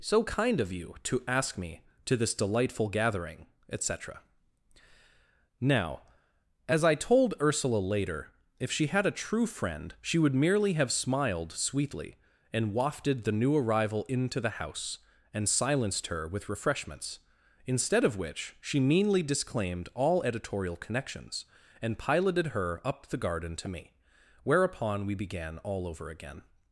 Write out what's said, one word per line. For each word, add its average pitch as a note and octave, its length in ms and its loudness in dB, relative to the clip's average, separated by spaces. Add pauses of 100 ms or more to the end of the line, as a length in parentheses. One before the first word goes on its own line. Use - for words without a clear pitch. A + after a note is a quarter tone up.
So G#3+ 220 4
kind A3 360 0
of F#2+ 120 0
you F2 320 -8
to B2+ 240 0
ask C3 320 0
me E2 220 -10 (240)
to B2+ 120 2
this A2+ 160 0
delightful A2 560 0
gathering," F#2+ 560 -2 (240)
et - 140 -4
cetera. - 400 -6 (1400)
Now, A2 420 2 (680)
as D#3 160 4
I D#3+ 120 6
told A#3+ 440 4
Ursula C#3+ 380 2
later, F#2 540 -2 (280)
if B2+ 120 -4
she D#3 160 0
had G3 180 2
a E3+ 120 0
true G#3+ 280 0
friend, D#2+ 560 -4
she - 160 0
would D3+ 160 6
merely F#3+ 400 4
have D3 180 2
smiled G#2+ 600 0
sweetly - 640 -4 (360)
and A2 220 0
wafted C3 520 0
the G#2+ 120 2
new C3 180 4
arrival A2 500 2
into B2+ 360 -2
the G#2+ 200 -2
house, - 360 -8 (360)
and G#2 140 0
silenced B2 600 2
her E2 200 -4
with G2 220 -6
refreshments. - 720 -4 (460)
Instead B2+ 380 2
of C3 140 2
which, - 420 -6
she - 200 -2
meanly F#3 440 4
disclaimed G2 680 -2
all D#3+ 300 2
editorial G#2 520 -2
connections, - 680 -8 (360)
and A2+ 180 -4
piloted F3 480 2
her F#2 380 -2
up - 220 -6
the C#3 120 -4
garden E2+ 380 -2
to - 120 -8
me. F2 240 -10 (500)
Whereupon A#2+ 640 0
we G2+ 80 0
began E2+ 420 -8
all F#2+ 300 -4
over D#2 200 -8
again. D2+ 360 -14 (280)